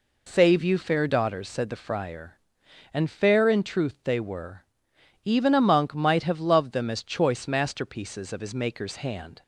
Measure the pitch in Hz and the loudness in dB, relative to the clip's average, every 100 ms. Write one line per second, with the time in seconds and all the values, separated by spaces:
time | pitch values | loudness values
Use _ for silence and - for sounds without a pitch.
0 | _ _ - - 175 175 170 185 - 156 | _ _ -4 4 6 6 2 -2 0 -2
1 | 151 131 110 98 98 - 117 117 - 107 | 2 0 0 -4 -8 -6 -6 -8 -6 -6
2 | 92 82 82 _ _ _ _ - - 143 | -6 -10 -16 _ _ _ _ -20 -8 -4
3 | 160 - 202 214 226 214 190 190 151 - | -4 2 4 4 4 2 0 -2 -2 -4
4 | - 120 104 92 85 95 _ _ _ _ | -2 -2 -2 -8 -10 -14 _ _ _ _
5 | _ _ - 233 262 277 226 151 147 147 | _ _ -2 0 2 4 6 4 2 0
6 | 156 165 165 160 165 165 135 127 117 113 | 2 2 0 -4 4 4 4 -4 -4 -6
7 | - - 156 120 - 135 139 - 127 117 | -8 0 0 0 -2 -2 -2 -4 -8 -8
8 | 101 104 95 101 104 123 120 - 101 - | -10 -10 -10 -10 -8 -4 -4 -4 -8 -6
9 | 135 98 82 - | -8 -8 -12 -18